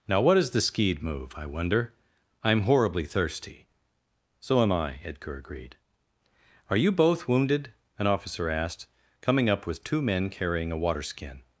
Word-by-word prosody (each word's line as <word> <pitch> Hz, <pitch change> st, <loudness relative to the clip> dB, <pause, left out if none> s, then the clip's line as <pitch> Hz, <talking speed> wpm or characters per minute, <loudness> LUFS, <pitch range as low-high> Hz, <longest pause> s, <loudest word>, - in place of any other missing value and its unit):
Now, 95 Hz, -1 st, +3 dB
what 185 Hz, +2 st, +7 dB
is 185 Hz, -, +2 dB
the 115 Hz, -, +2 dB
skied 100 Hz, -7 st, +1 dB
move, 70 Hz, -5 st, -7 dB
I 75 Hz, -, -10 dB
wonder? 90 Hz, +11 st, -1 dB, 0.5 s
I 110 Hz, -, +4 dB
am 110 Hz, 0 st, +4 dB
horribly 105 Hz, -, +3 dB
thirsty." -, -, -4 dB, 0.7 s
"So 130 Hz, -3 st, +3 dB
am 105 Hz, -, +2 dB
I," 75 Hz, -6 st, -2 dB
Edgar -, -, -10 dB
agreed. 65 Hz, 0 st, -14 dB, 1.0 s
"Are -, -, +3 dB
you 200 Hz, -, +4 dB
both 170 Hz, -2 st, +3 dB
wounded?" 135 Hz, +2 st, +1 dB, 0.3 s
an 105 Hz, -, +1 dB
officer 95 Hz, -4 st, -1 dB
asked, 80 Hz, +1 st, -4 dB, 0.3 s
coming 125 Hz, -1 st, +3 dB
up 100 Hz, -2 st, 0 dB
with 80 Hz, -1 st, -6 dB
two 155 Hz, 0 st, -1 dB
men 95 Hz, -6 st, -1 dB
carrying 85 Hz, -3 st, -3 dB
a 80 Hz, -, -4 dB
water 80 Hz, -3 st, -1 dB
skin. 65 Hz, -3 st, -10 dB
95 Hz, 170 wpm, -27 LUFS, 80-125 Hz, 1.0 s, what